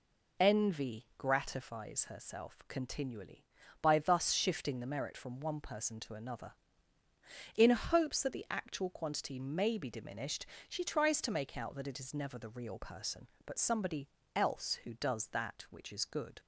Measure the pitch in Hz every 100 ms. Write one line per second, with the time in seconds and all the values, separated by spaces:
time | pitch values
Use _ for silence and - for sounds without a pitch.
0 | _ _ _ _ 190 208 208 156 135 110
1 | - - 135 135 - 131 - 113 107 110
2 | - 98 - 101 87 - - - 127 -
3 | 135 113 92 - _ _ - - 156 156
4 | 151 175 - - - 160 - 127 123 143
5 | 113 - 127 127 156 151 - 110 - 110
6 | - 107 120 120 95 - _ _ _ _
7 | _ _ - - - - 233 240 - 339
8 | 302 - 262 - - - - - 180 -
9 | 156 147 - 131 135 160 214 226 135 110
10 | 107 104 135 - - - - - - 311
11 | 302 302 - 170 139 139 117 139 135 131
12 | 131 147 139 123 110 123 117 95 - 92
13 | - - - _ - - - 226 185 151
14 | 139 _ _ 196 180 - - - - 113
15 | 139 113 - 117 113 - - - - 104
16 | - 156 98 -